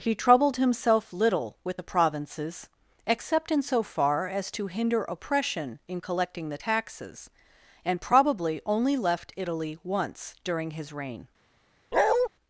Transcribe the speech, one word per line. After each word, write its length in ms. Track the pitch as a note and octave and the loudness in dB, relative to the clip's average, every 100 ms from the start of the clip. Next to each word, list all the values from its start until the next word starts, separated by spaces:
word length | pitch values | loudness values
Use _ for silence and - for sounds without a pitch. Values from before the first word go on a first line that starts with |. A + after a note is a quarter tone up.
He 140 | A3+ | 0
troubled 420 | G#3+ - B3 C#4+ B3+ | 0 8 8 8 2
himself 560 | B3+ A#3+ - A3 - | 0 2 2 2 2
little 440 | F3+ A3 F3+ A2 - | 0 2 2 -4 -8
with 140 | F3+ | -8
the 80 | F#3 | -8
provinces, 840 | - F#3 E3 D3 D3 - D#3 F3 - _ _ _ | -2 4 4 2 -8 -6 -8 -8 -18 _ _ _
except 460 | - A3+ - D#4+ - | -4 -4 0 -2 2
in 120 | D4+ | -2
so 200 | C4+ A#3+ | 2 -2
far 460 | G#3+ - C#3+ D3 F#3 | 0 0 2 2 -2
as 240 | G3 F#3 | -4 -6
to 160 | - G3 | -6 -6
hinder 340 | F#3 A#3 A#3 | -2 0 0
oppression 800 | - E3+ - C#4 C4+ - C#3 A2+ - | -2 -8 -2 -2 0 -6 -6 -10 -10
in 120 | F3+ | -10
collecting 520 | - F3+ F3+ - D#3 | -4 -2 -2 -4 -8
the 80 | D3 | -6
taxes, 720 | - A3 A3 - F#2+ - - _ _ _ _ _ - | -2 -2 -4 -14 -14 -14 -20 _ _ _ _ _ -4
and 160 | F3+ | -4
probably 580 | - B3+ C#4 G#3+ E3+ D#3+ - | 4 6 6 0 -2 -2 -2
only 300 | G#3+ B3+ C#4 | 0 2 2
left 380 | F#3 E3+ - - | 0 -2 -4 -8
Italy 420 | F3 E3 D#3 D#3 | -4 -4 -4 -6
once 500 | F3+ G3 C#3+ - - - | -4 -2 -2 -6 -16 -10
during 300 | - E3 D#3+ | -4 -4 -4
his 200 | D#3 D3 | -8 -10
reign. 360 | D3 C#3 A2 - _ _ _ _ _ _ - G#4+ A#4+ B4 _ | -10 -10 -10 -14 _ _ _ _ _ _ 2 4 4 0 _